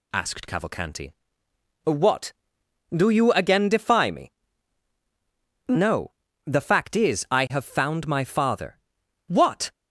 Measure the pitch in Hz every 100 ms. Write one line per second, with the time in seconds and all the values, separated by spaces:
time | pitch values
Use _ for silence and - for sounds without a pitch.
0 | _ 98 - - - 90 78 - 82 78
1 | 71 _ _ _ _ _ _ _ 156 147
2 | 202 - - _ _ _ _ _ _ 165
3 | 208 220 233 190 185 190 202 214 - 233
4 | 120 73 67 _ _ _ _ _ _ _
5 | _ _ _ _ _ _ - 254 208 143
6 | 73 _ _ _ - 139 - 196 - 208
7 | 202 104 - 131 131 139 - - 143 165
8 | 160 139 131 - 139 107 80 _ _ _
9 | _ _ _ 180 339 110 - _ _